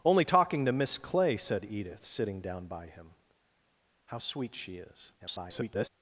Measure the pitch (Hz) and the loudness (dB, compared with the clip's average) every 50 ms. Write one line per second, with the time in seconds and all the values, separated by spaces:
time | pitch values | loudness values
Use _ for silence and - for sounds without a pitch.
0 | _ 160 190 190 156 - 180 180 175 - 170 147 135 127 123 135 143 131 - - | _ 6 6 6 6 8 6 6 6 6 2 2 2 2 2 2 0 0 -2 -8
1 | - - - 185 185 165 120 98 - - 117 98 104 104 107 104 98 90 - - | -6 0 2 4 4 4 2 0 0 -2 -2 -2 -2 -4 -6 -6 -6 -6 -10 -12
2 | - - - - 113 104 98 95 92 95 90 90 90 85 90 85 85 82 - 85 | -12 -8 -4 -2 -2 -2 -2 -6 -6 -6 -8 -8 -8 -10 -10 -10 -10 -14 -18 -20
3 | 85 82 85 _ _ _ _ _ _ _ _ _ _ _ _ _ _ _ _ _ | -20 -20 -20 _ _ _ _ _ _ _ _ _ _ _ _ _ _ _ _ _
4 | _ - 120 120 - - - 143 127 117 - - - - 92 87 85 82 - - | _ -12 -10 -8 -8 -6 -4 -4 -6 -4 -6 -10 -10 -10 -10 -12 -12 -14 -16 -16
5 | - - _ _ - 92 - 95 87 90 - - 120 107 - - - - _ _ | -18 -18 _ _ -10 -8 -8 -8 -8 -8 -4 -4 -4 -2 -2 -2 -2 -2 _ _